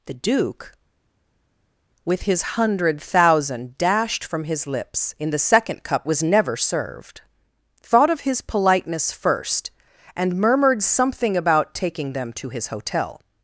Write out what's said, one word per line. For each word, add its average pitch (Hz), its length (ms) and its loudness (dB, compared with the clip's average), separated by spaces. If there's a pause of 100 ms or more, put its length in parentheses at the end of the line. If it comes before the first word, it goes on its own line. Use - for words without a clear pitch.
The - 80 -10
Duke, 185 600 -2 (1300)
with 175 180 -2
his 180 200 0
hundred 185 580 0
thousand 143 760 2
dashed 208 460 -2
from 156 200 -6
his 151 220 -6
lips - 520 -6
in 151 120 -4
the 151 80 -2
second - 460 2
cup - 240 -2
was 156 160 0
never 160 340 2
served, - 640 -6 (600)
thought 277 300 4
of 311 100 -2
his 262 200 -2
politeness 185 720 0
first - 580 -2 (460)
and 180 220 0
murmured 254 440 4
something 247 540 0
about 160 380 2
taking 156 380 -4
them 123 200 -6
to - 160 -10
his 117 200 -8
hotel. 110 560 -6 (180)